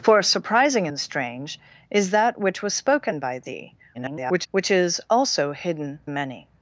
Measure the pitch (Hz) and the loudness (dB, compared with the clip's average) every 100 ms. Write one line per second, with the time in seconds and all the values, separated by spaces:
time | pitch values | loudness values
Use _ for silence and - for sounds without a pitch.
0 | - 214 185 196 - 226 285 247 170 143 | 8 6 6 0 2 2 4 2 -2 -6
1 | - 147 120 123 147 - - - _ 208 | -6 -6 -6 -8 -12 -14 -18 -20 _ 0
2 | 190 214 233 - 196 185 202 - - 285 | 2 2 2 2 -2 -2 -6 -2 2 2
3 | 240 160 131 127 131 90 65 _ _ 123 | 0 -4 -6 -6 -10 -14 -16 _ _ -12
4 | 127 151 127 175 - 190 185 185 175 170 | -10 -6 -2 -2 0 -2 2 2 2 -2
5 | - 226 269 - 143 143 180 156 147 147 | 2 2 2 0 -2 -4 -6 -4 -6 -8
6 | - 143 139 117 - _ | -8 -6 -6 -10 -18 _